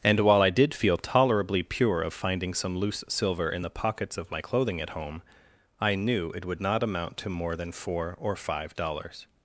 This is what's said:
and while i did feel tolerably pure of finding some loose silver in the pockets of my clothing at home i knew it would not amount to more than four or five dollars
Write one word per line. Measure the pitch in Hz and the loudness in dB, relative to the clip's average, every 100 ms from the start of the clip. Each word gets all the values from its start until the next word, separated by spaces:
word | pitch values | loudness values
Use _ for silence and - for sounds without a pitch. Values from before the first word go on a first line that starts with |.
and | 104 107 | 4 6
while | 104 101 | 6 8
i | 95 | 6
did | 92 147 | 6 2
feel | - 101 87 | 4 2 2
tolerably | - 127 131 107 95 98 | 4 4 6 2 2 -2
pure | 85 - 120 85 | -2 2 2 2
of | 80 | -2
finding | - 95 92 90 | -2 -2 -2 -2
some | 90 95 90 | -2 -4 -2
loose | 104 - - | -2 -4 -6
silver | - 98 87 82 | -2 -2 0 -2
in | 87 | -2
the | 87 | -6
pockets | - 110 - 101 - | -4 -4 -4 -6 -6
of | 85 | -8
my | 80 | -8
clothing | - 123 120 85 | -2 -2 0 -4
at | 78 | -6
home | 82 76 80 _ - _ _ _ _ | -8 -8 -10 _ -20 _ _ _ _
i | 104 98 | 0 0
knew | 107 117 85 | 0 0 -2
it | 90 87 | -6 -6
would | 87 | -4
not | 98 113 | -2 0
amount | 113 90 85 - | 0 -2 -6 -8
to | 101 | -8
more | 87 85 85 | -4 -4 -4
than | 85 | -8
four | - - 85 85 87 | -8 -6 -4 -4 -6
or | 127 98 | -6 -4
five | - 76 80 - | -4 -6 -6 -6
dollars | 80 76 82 - - _ | -4 -4 -8 -16 -20 _